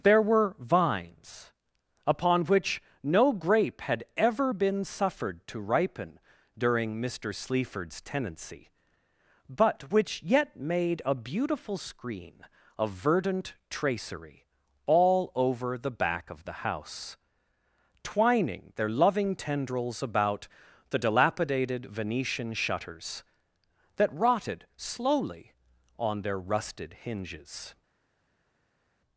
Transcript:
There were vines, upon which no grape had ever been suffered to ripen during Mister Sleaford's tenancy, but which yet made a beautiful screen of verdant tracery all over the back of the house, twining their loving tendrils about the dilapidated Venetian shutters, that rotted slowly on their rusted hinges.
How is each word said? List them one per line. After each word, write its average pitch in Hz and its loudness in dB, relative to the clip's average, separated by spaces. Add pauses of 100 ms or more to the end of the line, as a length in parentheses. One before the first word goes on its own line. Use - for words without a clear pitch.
There 214 8
were 214 4
vines, 120 0 (560)
upon 175 4
which 190 2 (220)
no 208 4
grape 185 2
had 120 -2 (140)
ever 240 2
been 196 0
suffered 110 -4
to 113 -10
ripen 107 -2 (380)
during 113 0
Mister 117 -4
Sleaford's 120 -4
tenancy, - -8 (800)
but 147 0
which - 2
yet 254 2
made 170 -2
a 139 2
beautiful 196 -4
screen 90 -10 (340)
of 110 0
verdant 175 0 (160)
tracery 82 -6 (400)
all 180 4
over 127 0
the 127 -4
back 85 -2
of 80 -12
the - -10
house, - -8 (840)
twining 208 0
their 107 0
loving 190 2
tendrils 127 -4
about 104 0 (420)
the 139 -2
dilapidated 127 2
Venetian 113 -4
shutters, - -6 (720)
that - 2
rotted 208 0 (100)
slowly 240 -4 (440)
on 107 -2
their 98 -2
rusted 92 -6 (100)
hinges. 90 -10 (1400)